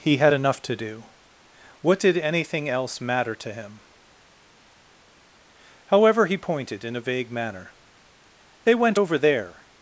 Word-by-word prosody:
He 150 -2 +3
had 150 +1 +6
enough 135 -2 0
to 125 - -5
do. 115 0 -11 0.7
What 180 +5 +3
did 190 -3 +3
anything 155 -2 -2
else 125 0 -4
matter 120 -2 -2
to 110 0 -11
him? 105 -1 -15 2.1
However, 220 +2 +5
he 195 - -1
pointed 150 -10 -7
in 115 +1 -8
a 120 - -6
vague 125 -1 -5
manner: 110 -6 -8 0.9
"They 230 - +6
went 230 -4 +3
over 195 -6 +2
there...." 150 0 0
140 Hz, 140 wpm, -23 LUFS, 120-175 Hz, 2.1 s, had